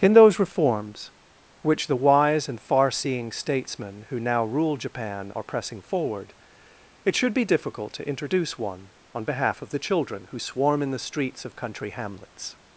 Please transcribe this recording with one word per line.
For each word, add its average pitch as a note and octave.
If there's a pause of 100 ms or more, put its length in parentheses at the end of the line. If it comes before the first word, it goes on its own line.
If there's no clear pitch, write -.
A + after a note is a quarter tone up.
In G3+
those A3
reforms A2 (500)
which D#3
the C#3
wise C#3+
and B2
far C3+
seeing B2
statesmen G#2+
who B2
now A#2
rule D3
Japan G2+
are A2
pressing A2
forward, A#2 (720)
it F#3
should B3
be B3
difficult C#3
to -
introduce D3
one G2 (260)
on A2+
behalf B2+
of A2
the C#3+
children C#3
who C#3
swarm C#3+
in C3+
the B2+
streets -
of A#2
country G#2+
hamlets. - (220)